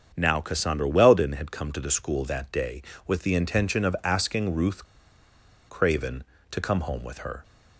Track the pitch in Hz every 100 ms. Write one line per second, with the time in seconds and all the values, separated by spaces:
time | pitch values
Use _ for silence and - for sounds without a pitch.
0 | - - 82 78 - 87 82 76 71 82
1 | 120 98 71 71 76 - 73 71 69 -
2 | - 71 67 69 65 71 64 58 - -
3 | - 92 98 90 85 107 98 113 98 92
4 | 90 95 - 113 104 80 92 98 - -
5 | - _ _ - - - _ - 90 76
6 | 65 64 - - _ - - 98 73 62
7 | 60 - 65 62 - _ -